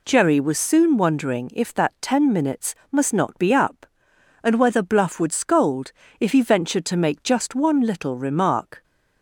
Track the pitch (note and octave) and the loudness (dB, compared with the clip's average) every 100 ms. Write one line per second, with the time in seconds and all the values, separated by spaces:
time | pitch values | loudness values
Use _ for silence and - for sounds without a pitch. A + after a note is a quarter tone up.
0 | - C4 F3 D3 C#3 D3+ - D#4+ E4 B3+ | 2 2 4 2 0 -4 0 2 4 2
1 | E3+ D3+ C#3 B2 B2+ - A#3 - E3+ _ | 2 0 -4 -6 -6 -6 -6 -2 -2 _
2 | - C#4 D4 F#3+ C#3 - - - _ C#4 | -2 2 2 2 -2 -4 -10 -12 _ -2
3 | C#4 G#3 C#3 - F3+ C4+ D#3 - - _ | 0 0 -2 -2 0 2 0 -6 -20 _
4 | _ _ _ _ A3+ A3+ B3 A#3 F#3 G#3+ | _ _ _ _ -2 2 2 0 0 0
5 | F#3+ - D#3+ - - E4 F#3+ C3 C3 _ | 0 -2 -4 -4 0 2 2 -2 -10 _
6 | - _ G#3+ C4+ A#3 G#3 D#3+ F#3+ - F3 | -20 _ 0 2 2 0 0 -4 -2 0
7 | D#3+ - - B3 - B3+ D#4 D4 A3+ F3+ | 0 -2 -2 -2 -2 -2 0 2 0 -2
8 | C#3+ B2 C3+ D3 F#3 B2 - - _ _ | -6 -6 -4 0 0 0 -6 -20 _ _
9 | _ _ | _ _